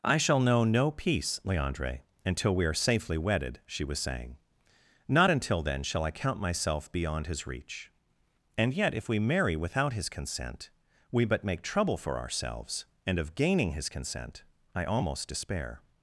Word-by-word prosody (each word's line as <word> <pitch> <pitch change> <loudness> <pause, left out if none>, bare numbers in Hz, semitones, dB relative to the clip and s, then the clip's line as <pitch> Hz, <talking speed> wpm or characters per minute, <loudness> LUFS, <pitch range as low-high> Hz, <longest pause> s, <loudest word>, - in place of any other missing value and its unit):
"I 155 - +5
shall 150 -2 +5
know 120 -2 +6
no 120 +6 +5
peace, 155 0 0
Leandre, 70 -7 -2 0.2
until 95 +1 +2
we 90 -1 +3
are 80 - +1
safely 100 -4 +2
wedded," 65 -5 -1
she - - -4
was - - -3
saying. 60 -2 -5 0.7
"Not - - +8
until 85 - +2
then 70 -2 -2
shall 80 - -1
I 80 +1 -5
count 135 -6 0
myself 85 -5 -1
beyond 80 -2 -3
his 75 -5 -5
reach. 60 -1 -10 0.6
And 115 +4 +3
yet 205 +3 +2
if 110 +1 -6
we 110 -2 +2
marry 105 -7 +3
without 135 - 0
his 105 -5 -3
consent, - - -7 0.4
we 120 -1 +4
but 110 -2 +1
make 95 -5 -2
trouble - - +1
for - - -4
ourselves, - - -4 0.2
and 95 -3 +1
of 80 0 -6
gaining 165 - +3
his 75 +1 -3
consent - - -8 0.3
I - - -2
almost - - -1
despair." - - -5
85 Hz, 170 wpm, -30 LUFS, 75-120 Hz, 0.7 s, Not